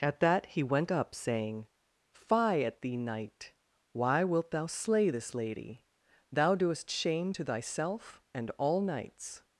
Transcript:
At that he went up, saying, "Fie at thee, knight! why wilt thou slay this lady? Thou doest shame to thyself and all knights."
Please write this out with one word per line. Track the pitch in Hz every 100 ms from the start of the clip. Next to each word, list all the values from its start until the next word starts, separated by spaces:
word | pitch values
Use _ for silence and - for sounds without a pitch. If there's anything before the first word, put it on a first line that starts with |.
At | 143 143
that | 170 185 -
he | -
went | 131 139 170
up, | 175 117
saying, | - - 113 110 110 110 _ _ _ _
"Fie | - - 226 226 170
at | 120 -
thee, | 127 123
knight! | 120 110 107 _ - _ _ _ _
why | 117 123 147
wilt | 185 165 165
thou | 160 165
slay | - - 220 202
this | 120 -
lady? | 123 113 110 107 117 _ _ _ _ _
Thou | 147 156
doest | 190 180 160 -
shame | - 175 160 185
to | 190 139
thyself | 113 - - 160 220 - - _
and | 131 113 -
all | 139 180
knights." | 196 156 - _ - - _